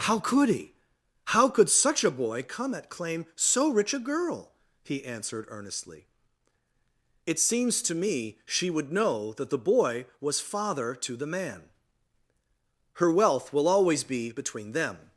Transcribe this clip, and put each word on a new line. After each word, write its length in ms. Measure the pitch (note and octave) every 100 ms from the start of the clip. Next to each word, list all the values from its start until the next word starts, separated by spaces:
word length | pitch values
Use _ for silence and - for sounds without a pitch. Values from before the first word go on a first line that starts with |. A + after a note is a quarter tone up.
"How 140 | - A3
could 300 | - B3+ C#4
he? 240 | B2+ D#2 _ _ _ _ _
How 220 | - A3 C4
could 220 | - F3
such 340 | - C#4 D4
a 60 | G3
boy 320 | B2+ A#2 A#2+
come 320 | C3+ - C4+
at 160 | F3+ -
claim 380 | - E3+ E3 E3
so 340 | - - B3 D4+
rich 240 | G#3+ G3+
a 60 | C4+
girl?" 540 | A#3 D#4 F4 A#2+ E2+ _ _ _
he 220 | - C#3
answered 400 | B2+ A2+ A2 A2+ G#2+
earnestly. 580 | A2 G2+ - F2+ D#2 _ _ _ _ _ _ _ _ _ _ _ _ -
"It 120 | D#3+
seems 440 | - A#3 B3 -
to 120 | -
me 440 | E3 G3+ C#3+ A2 - -
she 240 | - F3+
would 200 | D#3 C#3
know 440 | F3+ A3 A2+ G#2+
that 160 | A2 C3+
the 80 | C#3
boy 480 | A2+ A#3+ C#3+ A#2+ B2+ _
was 220 | C#3+ C#3
father 540 | - G3+ G#3 D3 A#2+
to 220 | C3 - A#2+
the 100 | D3
man. 420 | F3+ E3+ F#2+ D#2 _ _ _ _ _ _ _ _ _ _ _ _
Her 180 | - F3
wealth 400 | E3 G#3+ C#3 -
will 160 | C#3+ D#3
always 340 | G3 F#3 C#3+
be 300 | A#2 B2+ A#2
between 400 | A2+ B2 A2+ G#2
them. 280 | C3+ C#3+ F2+ -